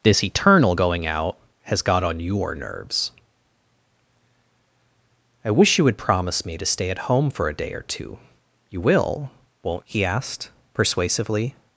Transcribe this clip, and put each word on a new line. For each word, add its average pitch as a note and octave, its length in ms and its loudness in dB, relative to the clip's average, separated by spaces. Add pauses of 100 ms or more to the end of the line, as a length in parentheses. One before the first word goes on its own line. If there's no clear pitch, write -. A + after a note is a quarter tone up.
This G#2 200 4
eternal B2 520 4
going F2 340 0
out D#2+ 300 -2 (280)
has - 180 -2
got F#2 200 2
on E2 180 -2
your F#2 340 -4
nerves. - 560 -8 (2250)
I A2 60 -2
wish F3 280 4
you E3 60 4
would A#2 140 2
promise F2+ 460 -2
me E2 120 -8
to E2+ 80 -8
stay F#2 260 -2
at F#2 80 -6
home C3+ 320 0
for E2 180 -2
a D2+ 60 -6
day - 180 -6
or - 100 -10
two. - 360 -12 (520)
You F2+ 100 -8
will, C#3 500 0 (320)
won't?" F2 220 -4
he - 200 0
asked, - 440 -4 (240)
persuasively. G#2+ 840 -2 (220)